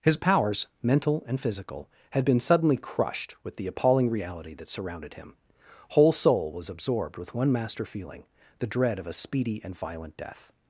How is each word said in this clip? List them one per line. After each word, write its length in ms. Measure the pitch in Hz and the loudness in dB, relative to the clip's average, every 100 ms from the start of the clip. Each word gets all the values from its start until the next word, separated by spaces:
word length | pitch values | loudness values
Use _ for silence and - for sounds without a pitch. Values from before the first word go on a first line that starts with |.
His 160 | 160 151 | 4 4
powers, 500 | 180 190 104 104 - _ | 4 4 4 0 -6 _
mental 420 | 117 143 151 151 - | 2 2 2 -2 -2
and 120 | 131 | -2
physical 500 | 117 98 - 69 - _ _ | -2 -4 -8 -10 -12 _ _
had 140 | 135 | 0
been 160 | 139 123 | 4 2
suddenly 380 | - 170 160 127 | 4 4 4 2
crushed 580 | - - 101 - - - | -2 -2 -2 -2 -10 -12
with 140 | 101 - | -12 -8
the 120 | 92 | -8
appalling 420 | - 127 131 123 | 2 4 4 4
reality 440 | 113 90 87 80 | 0 -4 -8 -12
that 140 | 78 82 | -14 -8
surrounded 460 | - 92 82 76 | -6 -6 -8 -12
him; 220 | - - _ _ _ - - - | -14 -16 _ _ _ -20 -20 0
whole 220 | 151 156 | 6 6
soul 400 | 156 160 110 78 | 6 4 4 -2
was 180 | 87 87 | -6 -10
absorbed 480 | 87 - 117 78 - | -6 -2 -2 -4 -8
with 160 | - | -8
one 180 | 120 135 | -2 0
master 320 | 120 113 - | 0 -2 -6
feeling, 440 | 107 104 82 - - _ _ _ | -8 -8 -10 -14 -20 _ _ _
the 60 | 113 | -4
dread 340 | 123 123 98 | 0 0 0
of 60 | 85 | -6
a 80 | |
speedy 480 | - - 139 120 107 | -6 -2 -2 -2 -4
and 120 | 92 90 | -8 -8
violent 400 | 80 82 78 - | -8 -8 -10 -12
death. 360 | 78 - - _ | -12 -14 -20 _